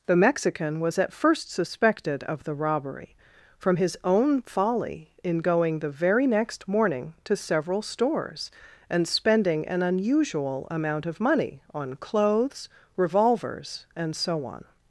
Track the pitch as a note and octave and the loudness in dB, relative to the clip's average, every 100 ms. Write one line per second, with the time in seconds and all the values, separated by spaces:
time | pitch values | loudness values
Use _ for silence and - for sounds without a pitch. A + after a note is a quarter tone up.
0 | - F3 G#3+ C#4+ F3 - D#3 D#3 E3 E3 | 4 6 6 4 -2 -2 -4 -2 -2 0
1 | F#3 - D#4 E4 - - E3+ - A3+ G#3 | -2 2 2 2 -2 -6 -6 2 2 2
2 | E3 C#3 - D3+ - D3 D#3 D3+ C#3 - | -4 -6 -6 -8 -6 -4 0 -2 -4 -12
3 | - _ _ _ _ _ F#3+ F3+ F#3 - | -16 _ _ _ _ _ 0 2 0 -2
4 | F#3 F#3+ C#4 C#4 - - G3+ A#3+ - D#3+ | 2 4 4 0 -2 -2 0 0 -4 -10
5 | D#3 _ F3+ E3+ F3 E3+ E3 D#3 D3+ C#3 | -16 _ -2 0 2 2 2 0 -6 0
6 | F3 A3 C#4 G#3+ A3 - - G#3 G#3+ C3 | 2 4 4 2 0 -8 -2 2 2 0
7 | D#3 - - G3+ - D#3+ D#3 G3 G#3+ - | -8 -16 -4 -2 0 -2 0 -4 -4 -2
8 | B3 C#4 - D#3 - - - - _ F3 | 0 0 -4 -10 -14 -14 -20 -20 _ -2
9 | E3 - A3 A3 F#3 D#3 - F3+ F3+ F#3 | 0 0 4 4 4 0 -2 -2 0 0
10 | G#3 D4+ D4 D#3 C#3 C3+ - E3 D#3 D3+ | 2 0 0 -2 -4 -6 -6 -4 -2 -2
11 | D#3+ D#3 A#3 D4+ C#3+ C3+ _ D3+ C3+ C3+ | -4 -2 0 2 0 -8 _ -10 -8 -10
12 | - G#3 G#3 G#3+ C4+ - - - _ - | -2 2 4 2 0 -4 -18 -20 _ -2
13 | F3 F#3+ A3+ A#3 A#2+ A2+ C#3+ - _ - | 2 4 4 2 -2 -10 -12 -16 _ -6
14 | D#3+ D#3 - E3 A#2+ - - _ _ | -6 -4 -4 -4 -4 -12 -16 _ _